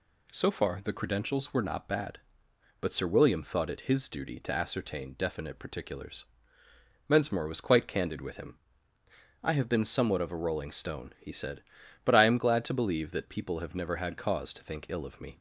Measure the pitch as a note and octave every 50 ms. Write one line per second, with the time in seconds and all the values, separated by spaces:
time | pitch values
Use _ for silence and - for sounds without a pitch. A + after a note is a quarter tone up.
0 | _ _ _ _ _ _ - - - F3+ - - G#2+ F#2 F2+ F#2+ G2 G#2+ G2+ -
1 | - F#2 G2 G2+ G#2+ - C#3+ C#3 C#3 - - B2+ G#2 F2 D#2 E2 - - G2+ G#2
2 | G#2 - - - _ _ _ _ _ _ _ _ _ _ _ _ - F#2+ - -
3 | F#2+ E2+ F2+ A#2 D3+ C3 F#2+ D#2+ - - - F2 D#2+ D#2+ - - - - C3+ C3+
4 | - - - D2 - - B1+ - - - - D#2 E2+ - - F#2+ - - - C#2+
5 | C2+ C2 C2 - F#2 F2+ - - D#2+ D2+ C#2+ - - - - F2 D#2+ - D2+ C2+
6 | - - - - - _ _ _ _ _ _ _ - - - - _ _ _ _
7 | _ - C#3+ D#3+ D3 - G2+ F2 D#2 D#2 D#2+ - - - B2+ A#2 - - - G2
8 | F2+ E2 D#2 C#2+ C2+ C2+ - - A1+ - - _ _ _ _ _ _ _ _ _
9 | _ _ - - - _ _ _ - - E3 C#3+ B2 A#2+ A#2+ A2 G#2+ - - -
10 | A#2+ A2+ G2 F2 F2 D2+ F2 E2 E2 E2 D#2+ D2+ D2 C#2+ - - - F2+ D#2 C#2
11 | B1 C2+ - _ - - D2 - - C#2 C#2+ - _ _ - - - - - _
12 | _ - A#2+ A2 A2 A2+ A#2+ A#2+ - A#2+ A#2 A#2 A#2 - C#3 B2+ A#2+ G2+ E2+ D#2
13 | D#2 D2+ D#2+ D#2+ - _ - G#2+ G2 - F2 E2 E2+ E2 E2 F2+ F2 E2 F2 E2
14 | F2+ F2 E2 - - G#2+ F#2+ D2+ C#2 - - - - - D#2+ D2+ - - E2+ E2+
15 | C#2+ C#2 - - - C2+ - _